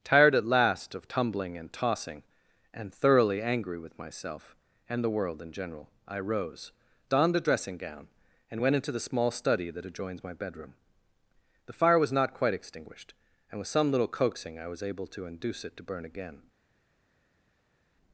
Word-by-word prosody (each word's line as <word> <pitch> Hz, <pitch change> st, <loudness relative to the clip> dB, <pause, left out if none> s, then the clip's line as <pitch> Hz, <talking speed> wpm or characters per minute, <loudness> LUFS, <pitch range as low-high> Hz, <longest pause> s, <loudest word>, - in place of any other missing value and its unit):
Tired 145 Hz, 0 st, +9 dB
at -, -, +3 dB
last 125 Hz, 0 st, +3 dB
of -, -, -11 dB
tumbling 100 Hz, -8 st, -2 dB
and 80 Hz, -1 st, -13 dB
tossing, 75 Hz, -1 st, -3 dB, 0.5 s
and 105 Hz, -5 st, -10 dB
thoroughly 115 Hz, -3 st, +5 dB
angry 110 Hz, -7 st, -2 dB
with 80 Hz, -1 st, -15 dB
myself, -, -, -10 dB, 0.3 s
and 120 Hz, 0 st, -2 dB
the 115 Hz, -, +2 dB
world 95 Hz, -7 st, -2 dB
in 80 Hz, -1 st, -12 dB
general, 80 Hz, -4 st, -9 dB, 0.2 s
I 100 Hz, 0 st, -6 dB
rose, 105 Hz, +1 st, -4 dB, 0.4 s
donned 155 Hz, +6 st, +5 dB
a 175 Hz, -, +4 dB
dressing 95 Hz, -, 0 dB
gown, -, -, -11 dB, 0.4 s
and 115 Hz, +2 st, -5 dB
went 135 Hz, +3 st, +5 dB
into 135 Hz, -, -1 dB
the 120 Hz, -, -3 dB
small 120 Hz, 0 st, 0 dB
study 90 Hz, -7 st, 0 dB
that 90 Hz, +2 st, -10 dB
adjoins 95 Hz, 0 st, -9 dB
my 90 Hz, -1 st, -9 dB
bedroom. -, -, -10 dB, 0.9 s
The -, -, -14 dB
fire 170 Hz, 0 st, +7 dB
was 150 Hz, -4 st, +3 dB
not 135 Hz, -1 st, +2 dB
quite -, -, +1 dB
extinguished, -, -, -12 dB, 0.4 s
and -, -, -10 dB
with 100 Hz, -, -7 dB
some 150 Hz, -2 st, +3 dB
little 120 Hz, -5 st, +3 dB
coaxing 80 Hz, 0 st, -2 dB
I 85 Hz, -, -10 dB
was 85 Hz, +1 st, -9 dB
able 100 Hz, -2 st, -6 dB
to 95 Hz, -3 st, -10 dB
induce 85 Hz, -1 st, -7 dB
it -, -, -11 dB
to -, -, -14 dB
burn 90 Hz, -4 st, -8 dB
again. 80 Hz, -3 st, -12 dB
100 Hz, 175 wpm, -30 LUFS, 90-125 Hz, 0.9 s, Tired